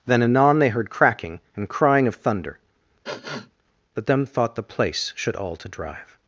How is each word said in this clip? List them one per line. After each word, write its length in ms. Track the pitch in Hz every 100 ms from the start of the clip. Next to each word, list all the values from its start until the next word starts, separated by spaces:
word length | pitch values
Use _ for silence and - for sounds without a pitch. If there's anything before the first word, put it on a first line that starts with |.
Then 180 | - 120
anon 360 | 120 127 143 151
they 100 | 135
heard 200 | 113 110
cracking 500 | - 135 110 85 82 _
and 140 | - 104
crying 380 | - 147 139 127
of 80 |
thunder, 440 | - 131 104 71 - _ _ _ _ - - - 127 - _ _ _ _
but 120 | - 110
them 180 | 135
thought 320 | 135 - 117
the 80 | -
place 500 | 104 - 101 - -
should 200 | - -
all 220 | 95 95 82
to 120 | 92
drive. 480 | - 80 78 - _